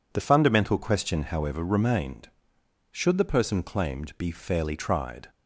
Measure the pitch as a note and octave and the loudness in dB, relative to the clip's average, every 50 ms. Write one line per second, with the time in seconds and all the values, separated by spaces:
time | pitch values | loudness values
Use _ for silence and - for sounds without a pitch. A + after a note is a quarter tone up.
0 | _ _ _ C3 - - C#3+ D3+ D#3 C#3 A2 A2 G2 - G#2 F#2 - - G#2+ G2+ | _ _ _ -4 4 4 4 6 6 6 4 4 4 4 0 -2 2 0 0 0
1 | - - F#2 D#2 C#2+ - E2+ D#2+ D2+ D2 C#2 D#2 E2 F2+ G#2 G2+ G#2+ A#2+ B2 G2 | 0 -2 -2 -2 -2 -2 -2 -2 -2 -2 -4 -4 -2 0 0 2 2 2 0 0
2 | D2 C2 B1+ - - - _ _ _ _ _ _ _ _ _ _ _ _ _ - | -2 -6 -10 -14 -18 -20 _ _ _ _ _ _ _ _ _ _ _ _ _ -2
3 | - F3 F3+ F#3+ G3 G3 - B2+ A2 - G#2 F#2 E2 - - G#2+ F2 D2 C2 C2+ | 0 0 2 2 0 2 2 0 0 2 -2 -2 -4 -2 -2 -2 -2 -2 -4 -6
4 | D2+ - - _ F2 F2 E2 - - - F2+ E2 D#2+ D#2 D#2 - - - F#2+ D#2 | -8 -10 -8 _ -6 -6 -6 -8 -6 -2 -2 0 0 -2 -4 -4 -2 -2 -2 -2
5 | C2 B1 A#1 A#1+ - - _ _ _ | -2 -6 -10 -14 -18 -20 _ _ _